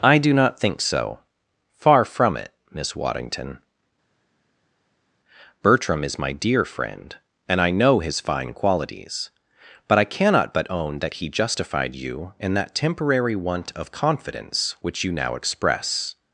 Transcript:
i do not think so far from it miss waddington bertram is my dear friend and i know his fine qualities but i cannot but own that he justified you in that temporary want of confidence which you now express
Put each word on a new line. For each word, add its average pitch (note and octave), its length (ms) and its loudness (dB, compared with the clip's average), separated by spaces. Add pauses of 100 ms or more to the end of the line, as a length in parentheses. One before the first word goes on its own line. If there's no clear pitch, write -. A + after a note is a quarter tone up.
i C#3+ 140 8
do D3 160 4
not C3+ 260 4
think G2+ 220 0
so A1+ 380 -2 (500)
far C#3 360 6
from A2 300 2
it G#1 160 -10 (200)
miss D2 240 -8
waddington B1+ 640 -6 (2000)
bertram F2+ 420 2
is C2+ 140 -6
my C#2 160 -2
dear G#2+ 320 0
friend G1+ 500 -10 (320)
and F#2 140 2
i F2 80 4
know A2+ 300 4
his E2 200 -4
fine C2 320 -4
qualities - 760 -2 (580)
but G#2+ 100 6
i G#2 60 4
cannot F3+ 480 0
but - 180 -2
own D2+ 300 -4
that D2+ 240 -6
he E2 60 -6
justified D2 680 -4
you C2 460 -10
in G2 140 -2
that G2 200 -2
temporary C#3 640 -2
want F2+ 400 -4
of E2 160 -10
confidence - 880 -4
which - 240 -4
you F#2 80 0
now C2 240 -2
express - 800 -2 (180)